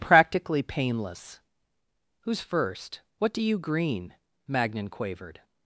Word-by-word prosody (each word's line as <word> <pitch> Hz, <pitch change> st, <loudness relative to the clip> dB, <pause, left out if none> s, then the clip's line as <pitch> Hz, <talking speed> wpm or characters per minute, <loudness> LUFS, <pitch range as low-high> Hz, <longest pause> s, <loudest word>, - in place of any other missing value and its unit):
"Practically 165 Hz, -2 st, +7 dB
painless. 115 Hz, -, -4 dB, 0.8 s
Who's 230 Hz, -4 st, -2 dB
first?" -, -, -3 dB, 0.2 s
"What 220 Hz, +1 st, +2 dB
do 225 Hz, -, -2 dB
you 220 Hz, -1 st, +2 dB
green?" 155 Hz, -, -2 dB, 0.3 s
Magnan 115 Hz, -6 st, -1 dB
quavered. 95 Hz, -2 st, -8 dB
145 Hz, 105 wpm, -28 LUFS, 110-180 Hz, 0.8 s, Practically